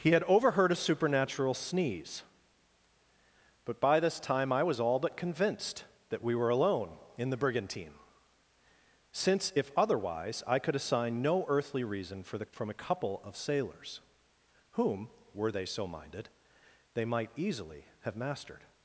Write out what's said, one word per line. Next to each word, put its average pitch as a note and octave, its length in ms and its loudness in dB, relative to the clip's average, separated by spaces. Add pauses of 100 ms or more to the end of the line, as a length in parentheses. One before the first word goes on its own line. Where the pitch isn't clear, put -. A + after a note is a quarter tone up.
He E3 120 6
had E3 100 6
overheard F#3+ 480 6
a F3 140 0
supernatural C#3 680 2
sneeze. B2 680 -4 (1400)
But A#2 140 -6
by D3 200 6
this D#3+ 200 0
time C3+ 320 0
I C3 120 4
was D#3 160 0
all A#2 180 2
but D3+ 180 -2
convinced, E3+ 680 -4 (240)
that A2+ 140 -6
we A#2 100 2
were A#2 160 2
alone B2 480 2 (220)
in B2+ 100 -2
the C3 80 -2
brigantine. G#2+ 560 -2 (1160)
Since, - 420 0
if - 220 0
otherwise, G#2+ 720 0
I B2+ 140 4
could D3+ 160 0
assign A#2+ 440 0
no E3 280 2
earthly C#3 340 0
reason G2 400 -6
for G#2+ 160 -10
the F#2+ 120 -6
from A2 180 -6
a G#2 120 -8
couple G2+ 420 -4
of G2+ 140 -14
sailors, - 640 -4 (720)
whom, A#2 380 -2 (220)
were G#2+ 200 0
they G2 120 -2
so G2 220 -4
minded, D#2 420 -12 (680)
they A#2 100 0
might A#2 320 -2
easily G2+ 480 -6 (160)
have G#2 160 -6
mastered. C3 480 -8 (200)